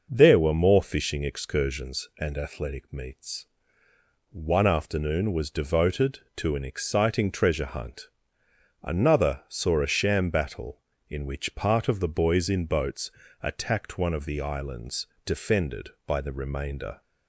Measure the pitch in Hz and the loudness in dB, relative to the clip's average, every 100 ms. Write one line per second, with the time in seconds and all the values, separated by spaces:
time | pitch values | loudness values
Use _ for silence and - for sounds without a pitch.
0 | _ 120 160 104 78 78 90 98 - 78 | _ 8 8 10 4 4 6 6 4 -4
1 | - 71 71 - - 76 69 69 65 - | -2 -4 -4 -6 -4 -2 -2 -4 -8 -10
2 | - _ 78 71 73 - 73 67 _ 69 | -12 _ -6 -6 -8 -8 -8 -8 _ -10
3 | 64 - - - - _ _ _ _ _ | -10 -12 -12 -12 -12 _ _ _ _ _
4 | _ _ _ 98 78 87 104 80 - 78 | _ _ _ -10 0 4 6 4 0 -2
5 | 76 80 107 82 76 - 73 82 87 - | 0 0 0 0 -2 -4 0 2 2 2
6 | 135 - _ - 82 71 65 - - 104 | -2 -2 _ -4 -2 -2 -6 -4 -2 0
7 | 110 113 101 - 95 78 71 - 58 - | 0 2 -2 2 0 2 -4 -6 -10 -14
8 | - _ _ _ _ _ _ _ - 87 | -20 _ _ _ _ _ _ _ -4 2
9 | 139 151 76 67 _ - 92 80 71 - | 4 4 2 0 _ -4 0 2 2 0
10 | 101 101 90 78 73 - 60 - _ _ | 0 2 2 0 -4 -8 -12 -14 _ _
11 | _ 73 69 69 - - 101 113 - 101 | _ -8 -8 -8 -10 -4 0 0 0 -2
12 | 87 78 82 90 85 95 82 78 69 - | -2 2 2 2 2 -2 0 -2 -2 -6
13 | - _ - _ - - - 107 - - | -10 _ -20 _ -8 -8 -4 -4 -4 -4
14 | 87 80 73 73 71 71 69 60 60 - | -2 -2 -4 -4 -4 -6 -8 -10 -8 -8
15 | - _ - 80 - 107 78 55 - _ | -10 _ -6 -6 0 0 0 -6 -14 _
16 | - 73 69 67 67 71 71 69 52 - | -4 -4 -2 -6 -6 -4 -4 -6 -10 -12
17 | _ _ | _ _